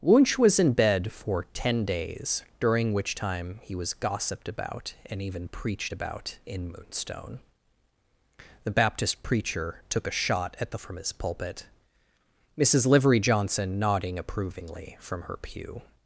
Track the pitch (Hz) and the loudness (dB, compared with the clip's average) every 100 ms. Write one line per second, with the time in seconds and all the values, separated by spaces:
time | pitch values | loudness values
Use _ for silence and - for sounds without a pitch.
0 | 139 240 262 - 226 196 170 117 110 95 | 8 8 8 6 6 6 4 6 6 4
1 | 95 - - 92 - - 123 117 98 87 | 0 -8 -4 -4 -4 -4 -2 0 0 -2
2 | 85 - - - - _ 120 117 113 101 | -4 -8 -6 -6 -8 _ 2 2 2 0
3 | - - 101 90 87 101 - 92 85 - | -2 -4 -4 -4 -6 -10 -8 -6 -6 -4
4 | 104 101 - 95 - - - - - - | -4 -4 -4 -6 -8 -8 -8 -8 -12 -16
5 | - 98 98 92 90 - 117 98 - 92 | -10 -6 -6 -6 -8 -6 -4 -4 -6 -6
6 | 85 82 - - - 95 87 90 - - | -8 -8 -12 -14 -10 -8 -8 -10 -12 -10
7 | - 82 - 117 _ _ _ _ _ _ | -8 -10 -10 -14 _ _ _ _ _ _
8 | _ _ _ - - - - 104 110 - | _ _ _ -20 -20 -10 -2 2 2 0
9 | 107 - - 117 - - 82 - - - | -4 -4 0 0 0 -6 -8 -10 -4 -4
10 | - - - 95 90 - 120 - - 90 | -2 -4 0 -2 -2 -6 -8 -8 -10 -10
11 | - - 92 85 90 - - _ _ _ | -10 -6 -6 -4 -8 -10 -18 _ _ _
12 | _ _ _ _ _ - 139 139 127 139 | _ _ _ _ _ 0 4 4 6 8
13 | 135 120 104 107 101 - 95 98 104 98 | 8 6 6 2 2 -2 -2 0 2 2
14 | 92 90 - - 95 85 85 82 80 - | 0 -6 -6 -4 -6 -8 -12 -12 -14 -16
15 | - 90 - - - - - - - _ | -10 -8 -8 -10 -10 -12 -12 -12 -16 _